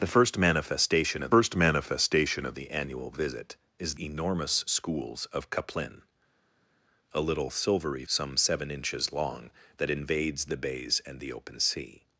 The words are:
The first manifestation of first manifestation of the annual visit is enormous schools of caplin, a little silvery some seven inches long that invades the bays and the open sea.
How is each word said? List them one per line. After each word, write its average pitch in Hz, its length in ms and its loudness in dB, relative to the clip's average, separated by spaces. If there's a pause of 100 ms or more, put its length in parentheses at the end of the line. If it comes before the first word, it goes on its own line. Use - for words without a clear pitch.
The 92 160 2
first 120 180 6
manifestation 78 840 2
of 67 140 -2
first 117 180 6
manifestation 76 920 2
of 64 100 -6
the 69 160 -10
annual 65 400 -6
visit 64 460 -6 (220)
is 80 200 -6
enormous 80 680 -2
schools 64 640 -4
of - 240 -6
caplin, - 500 -4 (1120)
a 73 80 2
little 78 300 0
silvery 78 560 0
some 71 300 -2
seven 73 340 0
inches 69 420 -4
long 60 380 -4 (280)
that 73 120 0
invades 73 560 0
the 73 100 -2
bays 65 480 -2
and 67 140 -14
the 64 140 -10
open 57 260 -12
sea. - 480 -4 (140)